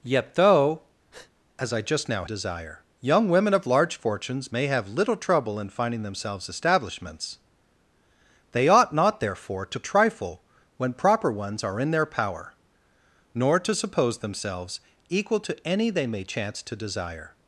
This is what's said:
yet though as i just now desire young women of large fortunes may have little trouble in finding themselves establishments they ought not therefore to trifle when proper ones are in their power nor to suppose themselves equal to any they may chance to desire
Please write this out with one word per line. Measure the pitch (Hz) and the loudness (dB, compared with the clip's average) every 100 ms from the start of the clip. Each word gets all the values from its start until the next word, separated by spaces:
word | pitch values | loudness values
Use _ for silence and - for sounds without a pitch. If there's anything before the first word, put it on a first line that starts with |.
yet | 120 127 120 | 2 0 2
though | - 196 165 143 160 _ _ _ - - _ _ - | 4 6 8 6 0 _ _ _ -20 -20 _ _ -8
as | 127 | -4
i | 117 | -2
just | 107 151 - | -2 -2 -2
now | 110 | -4
desire | 87 107 95 87 82 - _ _ | -4 -6 -6 -8 -12 -16 _ _
young | 123 180 214 | 2 2 6
women | 175 208 | 4 4
of | 196 127 | 2 4
large | 127 170 - | 2 2 0
fortunes | 117 104 - 131 135 | -4 -4 -6 -8 -6
may | 117 143 | -4 0
have | 131 98 | -2 -2
little | 117 214 208 | -2 -2 -2
trouble | - 170 110 104 | 2 0 0 -6
in | 98 | -6
finding | - 117 117 | -4 -4 -2
themselves | 107 98 110 98 - | -6 -6 -8 -8 -10
establishments | - 165 185 98 - 76 78 - - _ _ _ _ _ _ _ _ _ _ _ | -4 2 2 0 -10 -14 -12 -12 -14 _ _ _ _ _ _ _ _ _ _ _
they | 120 139 | 0 6
ought | 220 247 | 6 4
not | 151 190 214 | 2 2 2
therefore | 107 92 - 95 95 | -4 -4 -8 -8 -6
to | - | -8
trifle | - 196 220 - 92 87 _ _ _ _ | 0 4 4 0 -8 -8 _ _ _ _
when | 127 | -4
proper | 123 185 220 160 | 2 2 4 0
ones | 104 101 110 | -2 -6 -4
are | 107 101 | -4 -2
in | 143 | 0
their | 160 156 | 0 0
power | - 104 82 - _ _ _ _ _ _ _ _ | -2 -4 -4 -12 _ _ _ _ _ _ _ _
nor | 117 131 175 | 2 4 4
to | 180 | 2
suppose | 208 220 - 123 110 | -2 -2 0 0 0
themselves | 107 98 101 90 90 - _ _ _ | -8 -6 -6 -6 -8 -12 _ _ _
equal | 185 208 220 | -4 -2 -4
to | 208 151 160 | -4 -8 -2
any | 196 226 | 0 0
they | 170 127 | 0 -2
may | 107 | -4
chance | 95 - 104 - | -4 -6 -6 -8
to | - 107 | -12 -8
desire | 107 92 85 82 78 _ | -6 -6 -6 -10 -14 _